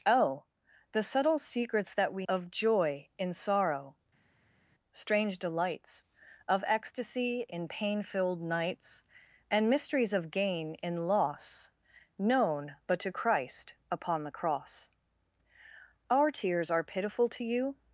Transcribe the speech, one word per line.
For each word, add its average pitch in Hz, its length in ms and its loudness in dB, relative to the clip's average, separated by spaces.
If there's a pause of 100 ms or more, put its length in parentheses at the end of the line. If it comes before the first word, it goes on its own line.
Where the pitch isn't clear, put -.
Oh 202 380 4 (480)
The 220 100 2
subtle 285 340 2
secrets 233 560 -2
that 196 180 2
we 190 180 -6
Of 180 220 -2
joy 175 640 2
in 180 160 -2
sorrow, 160 640 0 (960)
strange 208 460 -2
delights 170 640 -4 (440)
Of 190 200 2
ecstasy 240 840 -2
in 170 180 -6
pain 208 360 -4
filled 185 400 -2
nights, 170 600 -4 (480)
And 214 200 4
mysteries 254 420 2
of 170 180 0
gain 170 520 -2
in 170 260 -2
loss 175 600 0 (480)
Known 175 580 0 (100)
but 180 140 2
to 190 120 -4
Christ - 600 -2 (180)
upon 165 340 -2
the 147 80 -8
cross! - 580 -4 (1200)
Our 285 200 6
tears 175 400 0
are 165 140 2
pitiful 208 460 0
to - 140 -8
you? 247 340 -2 (160)